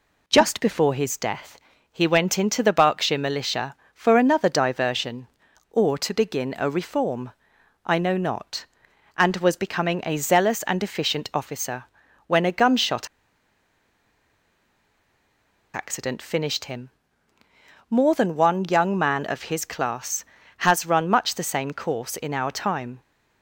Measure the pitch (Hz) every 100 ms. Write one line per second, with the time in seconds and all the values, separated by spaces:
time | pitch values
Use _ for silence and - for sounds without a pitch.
0 | _ _ _ 226 208 - 220 - 147 131
1 | 143 - 113 - - - _ _ _ -
2 | 165 165 180 - 202 - 214 170 151 -
3 | - 143 139 143 - 123 131 - _ _
4 | - 226 254 311 185 156 127 127 127 123
5 | - 120 127 _ _ _ _ - 180 139
6 | - 190 220 139 127 - 139 156 - 285
7 | 226 123 127 _ _ _ _ _ - 170
8 | 180 185 175 110 - - - _ _ _
9 | _ - 180 185 180 170 190 - 170 175
10 | - 151 143 180 202 226 - 185 - -
11 | 156 151 - 151 - 147 - 123 - _
12 | _ _ _ 170 180 180 247 254 - 131
13 | - _ _ _ _ _ _ _ _ _
14 | _ _ _ _ _ _ _ _ _ _
15 | _ _ _ _ _ _ _ - - -
16 | 131 127 - 165 151 - - 123 127 _
17 | _ _ _ _ _ _ _ - _ 233
18 | 285 320 190 151 165 185 180 170 180 196
19 | 147 139 143 131 - 160 - - 127 120
20 | - - - _ - _ 180 175 170 165
21 | 165 233 - - 170 139 135 147 - 123
22 | 127 - 151 139 131 - 208 160 120 127
23 | _ _ _ _